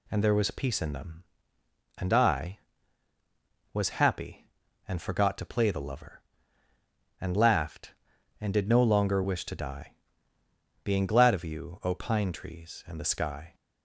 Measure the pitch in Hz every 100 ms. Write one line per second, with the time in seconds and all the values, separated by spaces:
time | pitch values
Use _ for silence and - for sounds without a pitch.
0 | _ - 107 104 104 - 131 - 78 69
1 | 78 82 - _ _ _ _ _ _ -
2 | 92 117 113 67 82 98 _ _ _ _
3 | _ _ _ _ _ _ _ 104 101 -
4 | 143 - 80 - _ _ _ _ - 90
5 | - 90 101 - - - 110 87 69 67
6 | - - _ _ _ _ _ _ _ _
7 | _ _ 92 92 117 95 76 - - _
8 | _ _ _ _ 104 101 101 120 123 107
9 | 101 98 95 92 - 80 69 69 73 _
10 | _ _ _ _ _ _ _ _ - 98
11 | 95 110 123 92 82 78 82 87 90 87
12 | - 110 98 85 80 78 82 - - 80
13 | 76 - 78 71 80 _ _ _